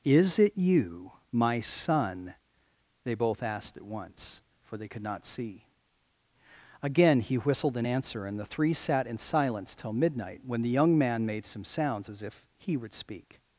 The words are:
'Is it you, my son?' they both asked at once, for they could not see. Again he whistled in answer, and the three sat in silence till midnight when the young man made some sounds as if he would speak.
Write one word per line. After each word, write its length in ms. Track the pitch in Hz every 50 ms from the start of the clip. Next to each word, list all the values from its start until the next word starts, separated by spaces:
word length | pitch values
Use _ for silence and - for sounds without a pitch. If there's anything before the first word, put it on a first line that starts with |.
| -
'Is 360 | 143 135 156 185 185 - -
it 140 | 208 202 -
you, 560 | 196 180 180 185 160 104 85 85 87 92 95 - _ _ _
my 280 | - 117 117 117 120 117
son?' 720 | 107 - - - - - 156 151 120 95 92 92 92 87 - _ _ _ _ _ _ _ _ _ _ _ _ _ _
they 100 | 123 117
both 300 | 107 117 113 107 - 123
asked 340 | 110 107 101 - - -
at 60 | - -
once, 580 | 101 107 107 92 90 - - - - - - _ _ _ _ _
for 140 | - 113
they 100 | 104 107
could 160 | 101 - 113 104
not 220 | 104 101 85 -
see. 400 | - - - 120 110 95 110 _ _ _ _ _ _ _ _ _ _ _ _ _ _ _ _ _ _ - - - - - -
Again 380 | - 147 135 170 175 165 147 123
he 180 | 107 - 131
whistled 400 | 123 - 143 135 - - 147 117
in 80 | 123 117
answer, 420 | 120 123 131 131 - - 110 98
and 140 | 98 104 104
the 60 | 104
three 280 | - - - 156 156 165
sat 340 | - - - 147 135 123
in 100 | 107 117
silence 580 | 107 - - - 156 139 131 113 104 92 - -
till 160 | - - 113
midnight 500 | 107 120 156 170 147 117 98 92 90 - -
when 160 | 127 120 117
the 80 | 117 120
young 280 | 123 135 151 170 165
man 280 | 156 135 120 117 113 113
made 200 | 107 107 107 107
some 200 | - - 107 92
sounds 420 | - - 165 151 143 117 104 101
as 160 | - 104 101 107
if 200 | 104 - - _ _ _
he 200 | _ - 190 165
would 160 | 127 113 107 -
speak. 480 | - - - 107 87 - _ - _ _ _ _